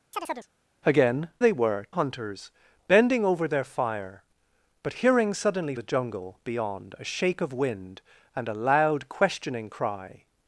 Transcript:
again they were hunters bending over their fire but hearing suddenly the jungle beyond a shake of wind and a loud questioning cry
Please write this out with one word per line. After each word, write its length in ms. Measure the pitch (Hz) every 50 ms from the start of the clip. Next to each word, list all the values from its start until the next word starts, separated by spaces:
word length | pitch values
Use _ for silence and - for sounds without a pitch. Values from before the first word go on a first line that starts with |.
| _ _ - 415 226 202 - 240 208 _ _ _ _ _ _ _ -
again 440 | 160 139 143 131 120 120 143 165 165 _ _
they 140 | 247 233
were 340 | 202 127 117 110 104 101 - _
hunters 640 | - 180 156 135 123 131 113 104 98 92 - - _ _ _ _ _ _ _
bending 380 | - 180 208 240 247 262 240 208
over 240 | 190 180 160 170 147
their 160 | 151 139 127
fire 580 | - - - 127 113 110 104 98 95 98 - _ _ _ _ _ _ _ _ _ _ _ _ -
but 100 | 147 -
hearing 400 | - - 254 254 247 220 208 190
suddenly 400 | - - 208 180 190 170 147 135
the 80 | 120 110
jungle 540 | - 151 131 127 120 104 98 92 92 98 _ _
beyond 520 | 123 117 117 113 104 98 98 101 95 -
a 60 | - -
shake 380 | - - - 190 185 175 -
of 120 | 180 143 131
wind 480 | 123 139 131 110 95 95 92 95 - _ _ - _ _ _ _
and 120 | 131 117
a 80 | 113 107
loud 520 | 107 113 131 139 151 156 156 156 143 139
questioning 640 | _ - - 196 180 - - - 156 127 117 110 104
cry 540 | - - 135 110 101 98 95 90 - - _ _ _ _ _